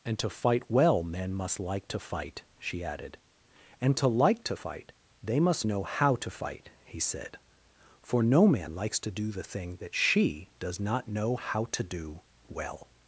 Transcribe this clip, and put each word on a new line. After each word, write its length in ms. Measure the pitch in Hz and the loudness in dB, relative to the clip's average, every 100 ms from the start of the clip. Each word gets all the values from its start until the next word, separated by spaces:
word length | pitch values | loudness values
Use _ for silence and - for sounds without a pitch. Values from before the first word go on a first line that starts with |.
"And 140 | - 110 | -2 -2
to 100 | 104 | -2
fight 400 | - 123 120 - | 0 2 2 2
well 340 | 113 165 104 | 4 6 4
men 300 | 85 87 95 | 0 -4 -2
must 260 | 95 92 - | -2 -4 -4
like 280 | 90 98 - | -4 -4 -4
to 100 | 104 | -8
fight," 440 | - 82 76 - - _ | -4 -6 -6 -12 -18 _
she 260 | - 87 | -8 -4
added. 340 | 85 73 69 - _ _ _ _ - - | -6 -6 -10 -14 _ _ _ _ -20 0
"And 160 | 131 135 | 2 4
to 100 | 135 | 2
like 360 | 113 151 226 | 6 4 4
to 100 | - | -2
fight 400 | 92 82 76 - _ _ _ | -6 -6 -10 -14 _ _ _
they 180 | 101 127 | -2 2
must 260 | 175 170 | 2 2
know 180 | 110 101 | 0 0
how 340 | 92 - 143 123 | -2 2 2 2
to 140 | 90 | -2
fight," 400 | - 73 - - - | -8 -8 -8 -16 -20
he 160 | - 82 | -14 -6
said, 380 | - - - - _ _ _ _ - _ | -4 -6 -10 -14 _ _ _ _ -20 _
"for 200 | - 120 | 0 2
no 240 | 113 139 208 | 6 8 8
man 280 | 117 76 | 6 0
likes 240 | 85 110 - | -4 -4 -4
to 100 | 110 | -4
do 200 | 98 107 | -4 -4
the 140 | 98 | -6
thing 320 | - 101 90 87 | -8 -8 -8 -8
that 180 | 87 | -8
she 560 | - - 202 170 76 - _ | -2 2 4 2 0 -14 _
does 180 | 90 92 | -6 -2
not 300 | 104 123 - | 0 -2 -2
know 280 | 104 110 | -2 0
how 320 | 123 - 110 113 | -2 -2 -2 -2
to 180 | - | -4
do 360 | 92 90 78 78 _ _ - | -4 -6 -8 -12 _ _ -12
well." 400 | 78 73 - - _ | -8 -8 -10 -16 _